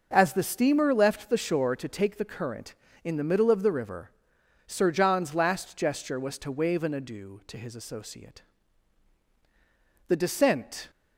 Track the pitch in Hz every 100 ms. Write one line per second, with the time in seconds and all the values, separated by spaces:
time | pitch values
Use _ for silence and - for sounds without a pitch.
0 | _ 190 185 190 175 - 254 294 302 240
1 | 208 - - 233 - 151 127 127 143 -
2 | 202 - 202 - 151 110 - _ _ _
3 | 170 156 147 196 226 208 208 143 104 90
4 | 92 _ _ _ _ _ _ - 185 156
5 | 190 185 160 160 165 185 - - 160 135
6 | - 131 135 - 147 135 165 175 160 139
7 | 127 107 98 98 - 123 120 113 - 113
8 | 101 117 104 - _ _ _ _ _ _
9 | _ _ _ _ _ _ _ _ _ _
10 | _ 170 175 - 277 147 107 - - _
11 | _